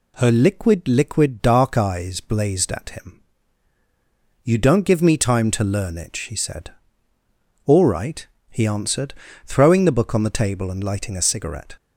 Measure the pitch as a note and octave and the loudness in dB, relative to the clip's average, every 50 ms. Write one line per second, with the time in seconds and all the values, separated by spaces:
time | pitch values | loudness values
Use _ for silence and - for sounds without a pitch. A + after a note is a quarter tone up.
0 | _ _ _ - B2+ A#2+ A#2 A#2 B2+ - - - - A#3 G#3+ F3 _ C3+ A#2+ B2 | _ _ _ 0 2 2 4 4 4 2 2 2 2 2 2 2 _ 0 0 0
1 | D3 _ - - D3+ C#3+ B2 G2+ - A#2+ A#2 B2 C3+ - - B2+ G#2 G2 F#2 F2 | 0 _ 2 2 2 2 0 -2 0 2 4 4 2 2 0 -2 -2 0 -4 -6
2 | F2 F2+ F#2 - - _ A2 G#2+ G#2 G#2 F#2+ F2+ - - G2+ - - - - - | -8 -8 -10 -12 -6 _ -4 -2 -2 -4 -2 -4 -4 -6 -6 -10 -10 -14 -16 -16
3 | - F#2 - _ _ _ _ _ _ _ _ _ _ _ _ _ _ _ _ _ | -18 -18 -20 _ _ _ _ _ _ _ _ _ _ _ _ _ _ _ _ _
4 | _ _ _ _ _ _ _ _ _ A#2+ A2+ A2 G#2 C3 D#3+ G#3 F3+ - F#3 D#3 | _ _ _ _ _ _ _ _ _ -2 -2 2 4 4 4 4 4 2 2 4
5 | E3+ E3+ D#3 D3 - B2+ B2 A#2 A2+ A2 - - G#2+ G2 G2 G#2 G2 F2+ E2 E2+ | 4 2 2 2 0 0 0 2 0 0 0 -2 -2 -2 -2 -4 -4 -6 -8 -12
6 | D#2+ - - - - - A2+ - - - - - - - - _ _ _ _ _ | -14 -12 -12 -14 -12 -10 -10 -10 -8 -8 -10 -14 -14 -16 -20 _ _ _ _ _
7 | _ _ _ _ _ _ _ _ _ _ _ _ _ - C#3 F3+ F#3 B2+ F2+ D#2 | _ _ _ _ _ _ _ _ _ _ _ _ _ 4 4 4 4 2 0 -2
8 | G2+ D3+ D#3+ - - _ _ _ _ _ - - A2+ G#2+ G#2 G2+ G2 - - - | -6 -8 -10 -14 -18 _ _ _ _ _ -4 -2 -2 -2 -2 -4 -4 -6 -6 -6
9 | C#3 C#3 - - - - - - - - - - C#3 D#3 F3+ F#3+ F#3 D#3 B2+ A#2+ | -6 -10 -10 -20 -20 -20 -20 -20 -16 -4 2 4 6 6 6 4 2 2 2 0
10 | A2+ - - A2+ G#2+ G#2+ - - A2+ G2 G2 F2+ F#2+ F#2 F#2 F#2+ G2+ G2 G2+ G2 | -2 -2 -2 -2 -2 -2 -2 -2 -4 -4 -4 -6 -6 -6 -6 -6 -6 -6 -6 -6
11 | - - G2 F2+ E2+ - - - - D#2 D2+ C#2+ - - - _ _ _ _ | -8 -10 -6 -4 -4 -4 -4 -6 -8 -10 -10 -12 -14 -18 -20 _ _ _ _